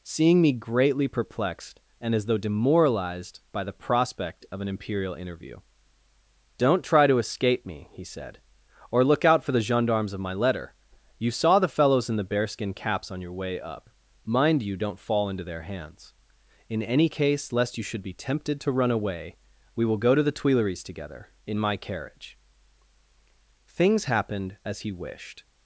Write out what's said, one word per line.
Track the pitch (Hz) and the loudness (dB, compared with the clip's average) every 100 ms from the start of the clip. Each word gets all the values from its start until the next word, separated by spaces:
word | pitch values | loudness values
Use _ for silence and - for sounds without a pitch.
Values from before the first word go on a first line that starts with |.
Seeing | - - 160 175 | -8 4 6 8
me | 160 | 6
greatly | 123 113 117 139 135 139 | 4 0 2 4 2 0
perplexed | - 110 - 98 85 - - _ _ | -2 -4 -2 -4 -4 -14 -20 _ _
and | 120 | -2
as | 113 | 0
though | 104 110 | 0 -2
demoralized | 107 104 120 165 156 107 90 90 90 - _ | 0 0 4 4 4 2 -4 -6 -10 -18 _
by | 101 | -6
the | 95 | -6
prospect | - - 120 123 - 87 - - | -8 0 0 0 -4 -8 -8 -14
of | 98 | -8
an | 98 | -6
imperial | 95 - 101 95 | -6 -6 -4 -4
interview: | 78 90 82 67 - _ _ _ _ _ _ _ _ _ - | -6 -10 -12 -14 -16 _ _ _ _ _ _ _ _ _ 0
'Don't | 123 175 | 2 2
try | - 156 | 4 4
to | 143 127 | 6 4
escape | 110 - 123 123 - | 0 0 0 0 -4
me,' | 76 - | -14 -16
he | - | -16
said, | 90 - 65 - _ _ _ _ - | -14 -12 -14 -16 _ _ _ _ -2
'or | 120 | 2
look | 131 147 | 4 4
out | 165 160 | 6 4
for | - | 2
the | 123 | 0
gendarmes | 107 120 117 110 104 | 2 0 2 0 -2
of | 95 | -6
my | 95 | -6
letter! | 92 123 107 64 _ _ - _ _ | 0 0 0 -8 _ _ -20 _ _
You | 117 | -4
saw | - 165 196 | 0 4 4
the | 185 | 2
fellows | - 143 135 117 | 4 4 4 2
in | |
the | 110 | -2
bearskin | 95 104 107 - 101 | 0 -2 -2 -4 -8
caps | 92 113 98 - | -6 -4 -4 -4
on | 92 | -10
your | 90 | -8
way | 90 92 92 | -8 -6 -6
up. | 82 73 _ _ _ _ | -8 -14 _ _ _ _
Mind | - 120 151 156 | -2 2 4 2
you | 101 | 0
don't | 92 104 95 | -4 -4 -6
fall | - 107 101 | -2 -2 0
into | 95 | -4
their | 87 82 | -8 -10
hands. | 80 95 78 - - _ _ _ _ _ _ | -10 -10 -12 -16 -20 _ _ _ _ _ _
In | 110 | -4
any | 107 131 160 | 0 2 2
case, | - 143 143 - | 2 0 0 -2
lest | 117 123 - | -2 -2 -4
you | |
should | 104 107 | -6 -8
be | 95 | -8
tempted | - - 147 - 143 | -10 -6 -4 -4 -4
to | - | -2
run | 127 123 | 0 0
away, | 113 104 85 80 - _ _ _ | 0 -2 -6 -10 -14 _ _ _
we | - | -2
will | 113 110 | 0 2
go | 120 | 4
to | 139 | 4
the | 147 | 2
Tuileries | 143 143 127 104 87 | 0 2 2 2 -4
together, | - 82 76 65 - _ | -10 -12 -14 -14 -18 _
in | - 107 | -6 -2
my | 107 101 | -2 -2
carriage.' | - 90 69 _ - - _ _ _ _ _ _ _ _ _ _ _ _ _ | -6 -8 -10 _ -20 -20 _ _ _ _ _ _ _ _ _ _ _ _ _
Things | - 180 220 | 2 4 4
happened | 139 113 - 101 95 98 | 2 0 0 -6 -6 -8
as | 107 101 | -8 -6
he | 107 | -6
wished. | 90 78 - - - _ _ | -6 -10 -10 -16 -20 _ _